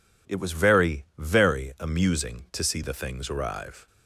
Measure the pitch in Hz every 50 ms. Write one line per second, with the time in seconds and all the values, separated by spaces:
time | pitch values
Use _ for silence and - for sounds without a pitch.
0 | _ _ _ _ _ - 101 92 92 90 82 80 98 104 107 98 90 85 76 69
1 | - _ _ - 76 76 90 113 104 90 73 65 67 67 65 _ 85 78 78 85
2 | 95 92 87 76 - 60 60 60 62 _ - - 87 - - 82 76 - 65 -
3 | 76 67 64 64 65 - 73 69 67 57 50 50 50 - - - _ _ _ _
4 | _